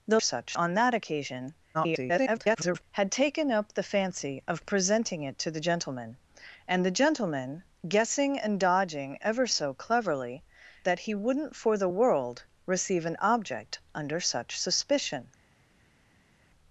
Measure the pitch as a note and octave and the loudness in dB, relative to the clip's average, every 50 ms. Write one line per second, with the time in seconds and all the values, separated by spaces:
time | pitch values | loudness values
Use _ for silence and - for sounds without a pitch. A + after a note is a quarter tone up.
0 | _ - G#3+ A3 - - C#3 A#2+ - - - - E3+ E3+ F3 G#3 A#3+ B3+ A#3+ G#3 | _ 4 4 4 4 2 -2 -4 -6 -4 -2 0 0 2 2 4 4 4 2 0
1 | - - D#3 D3 C#3 - C3 B2+ B2+ C3+ - _ _ _ _ D#3 D#3+ E3 D#3+ D3 | -2 -4 -4 -4 -4 -6 -8 -8 -8 -10 -12 _ _ _ _ 0 0 2 0 0
2 | B2+ B2+ F3 - C4 A#3 A3 - - G3+ A3+ - E3 F3 F3 - _ _ - - | 0 0 2 2 2 2 0 2 2 2 2 2 0 -2 -2 -4 _ _ 0 0
3 | G3+ F#3+ - - C#4 D4+ C#4+ D#4+ D#4 C#4 A#3 G#3+ G#3+ _ - - F#3 - - G3+ | 0 0 2 2 2 2 2 0 0 2 2 0 0 _ -4 -6 -4 0 0 0
4 | F#3+ F#3+ E3+ - - C#3 C#3 C3 _ - E3+ D#3 - - G#3 G3 F3+ F#3+ G#3 A3+ | 0 0 -4 -6 -8 -8 -8 -6 _ -6 -6 -6 -4 -2 0 0 2 2 2 2
5 | A3+ - F#3 D#3 D3 C3+ - - - F3 D#3 D#3+ D3+ F3 E3+ E3+ E3 D3+ C3+ B2 | 2 -2 -4 -6 -6 -8 -6 -6 -6 -4 -4 -2 0 0 0 0 -2 -6 -8 -8
6 | A#2 A2+ A#2+ - _ _ _ - - - - - _ - F3+ F#3 F3+ F#3+ F3+ - | -10 -12 -14 -18 _ _ _ -20 -20 -20 -20 -18 _ -2 0 2 2 2 2 4
7 | C4+ D#4 D#4 - A3+ E3+ D3 C3+ B2+ B2+ C#3+ E3+ - _ _ _ - E3 F3+ G#3 | 4 4 4 2 0 -2 -2 -4 -4 -6 -10 -12 -14 _ _ _ -6 2 2 2
8 | A3+ - - C#4+ C#4 C#4 C#4 C4 - G#3+ G#3 F#3 F#3+ F3+ F3+ F#3+ G3 F3 D3+ C#3+ | 2 2 2 0 2 2 0 -2 0 -2 0 4 4 4 6 4 2 0 -2 -6
9 | C#3 C3+ C#3+ - - D#3 A3+ B3 B3+ A3 - - D#3 C#3 C3 - - - A3+ A#3+ | -6 -8 -10 -4 -2 -2 0 0 0 0 0 -2 -2 -4 -4 -6 -2 0 0 0
10 | A3 F3+ D3+ C3+ B2+ A#2+ B2 - - _ _ - - - - - - F#3 F3+ F3 | 2 0 -2 -2 -2 -6 -8 -10 -14 _ _ -20 -20 -20 -20 -4 0 0 0 0
11 | - A3 G#3+ G3+ G3+ A#3+ C4 C#4+ D#4 - - - - A#3 G#3+ G3+ G3 F3+ F3 F#3+ | -2 -6 -4 -2 0 0 0 0 -2 -6 -8 -2 0 0 2 2 2 0 2 4
12 | B3 B3+ F#3 C#3+ B2 B2 B2 - - _ _ _ _ - F#3 F3+ - - G3 E3+ | 4 4 4 2 0 -2 -8 -12 -18 _ _ _ _ -2 -2 -2 0 0 0 0
13 | D#3+ E3 E3 - - G3+ A#3 A#3+ F#3+ - B2+ G#2+ - _ - - _ _ _ D#3 | 0 -2 -4 0 2 2 2 2 0 -4 -8 -8 -8 _ -14 -14 _ _ _ -8
14 | D3+ C#3+ D3+ F3 F3+ - - B2 - - - - - F#3+ E3+ - - - C#4+ C#4 | -4 -4 -4 -2 -2 -2 -2 -2 -4 -6 -6 -4 -2 0 0 0 2 2 2 2
15 | - - D3+ C3 A#2 - _ _ _ _ _ _ _ _ _ _ _ _ _ _ | 2 -2 -6 -6 -8 -12 _ _ _ _ _ _ _ _ _ _ _ _ _ _
16 | _ _ _ _ _ _ _ _ _ _ _ _ _ _ | _ _ _ _ _ _ _ _ _ _ _ _ _ _